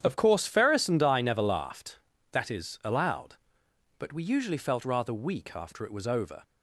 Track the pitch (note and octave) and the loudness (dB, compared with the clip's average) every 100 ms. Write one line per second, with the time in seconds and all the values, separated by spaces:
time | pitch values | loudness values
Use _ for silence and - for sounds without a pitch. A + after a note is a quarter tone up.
0 | E3+ - A3 G#3 - G#3+ C4 D4+ - E3 | 0 4 6 6 4 4 4 4 2 4
1 | C#3+ C3 B2 A2+ G#2 F2 C2+ - - - | 4 4 2 2 2 0 -4 -12 -18 -20
2 | _ _ _ B2+ - G#2 E2 - G#2+ B2 | _ _ _ -4 -4 -8 -8 -8 -2 0
3 | F3 A2+ - - _ _ _ _ _ _ | 0 -4 -10 -20 _ _ _ _ _ _
4 | - D3 E3+ C#4 A#3+ D3+ - B2 B2+ B2 | -8 -6 -2 -2 0 -4 -2 -2 0 -2
5 | A#2 A2 C#3+ F#3+ - F2 E2+ - G#2+ G#2 | -2 -4 -4 -6 -8 -10 -10 -10 -10 -6
6 | G#2 A#2+ F#2+ - - _ | -2 -2 -2 -8 -18 _